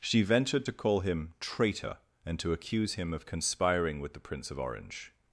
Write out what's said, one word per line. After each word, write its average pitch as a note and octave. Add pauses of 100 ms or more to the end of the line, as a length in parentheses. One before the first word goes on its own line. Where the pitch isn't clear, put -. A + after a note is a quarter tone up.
She A2+
ventured B2+
to B2+
call G#2
him E2
'traitor' - (280)
and E2+
to E2+
accuse A2
him E2+
of D#2
conspiring E2+
with C#2+
the D2
Prince -
of C2+
Orange. A1+ (200)